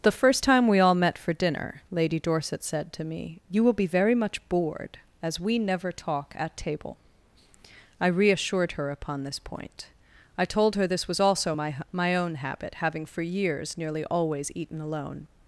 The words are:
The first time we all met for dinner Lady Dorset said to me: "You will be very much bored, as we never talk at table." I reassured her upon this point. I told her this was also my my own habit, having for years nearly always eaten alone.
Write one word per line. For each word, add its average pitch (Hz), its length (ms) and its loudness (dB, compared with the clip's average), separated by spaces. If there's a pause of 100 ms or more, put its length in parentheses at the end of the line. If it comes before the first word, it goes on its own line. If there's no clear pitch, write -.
The 214 80 6
first 262 300 4
time 254 260 6
we 202 120 6
all 185 160 8
met 175 200 2
for - 160 -4
dinner - 600 -2
Lady 165 280 0
Dorset 160 440 -2
said 160 300 -6
to - 100 -10
me: 160 440 -10
"You 208 160 2
will 240 100 6
be 202 120 2
very 185 300 4
much 220 240 -2 (100)
bored, 175 480 -2 (240)
as 165 180 -6
we 220 200 0
never 185 320 -2
talk 147 440 -6
at - 220 -8
table." - 400 -8 (1000)
I 175 80 2
reassured 185 640 2
her 143 180 -6
upon 143 360 -6
this 139 120 -8
point. - 540 -14 (480)
I 185 60 2
told 214 300 2
her 196 120 2
this 180 200 -2
was 175 120 -2
also 190 360 2
my 151 220 -4 (160)
my 180 240 0
own 175 200 0
habit, 139 400 -8
having 160 320 -2
for - 160 -6
years 170 540 -2
nearly 156 280 -4
always 156 500 -2
eaten 160 240 -8
alone. 151 480 -8 (220)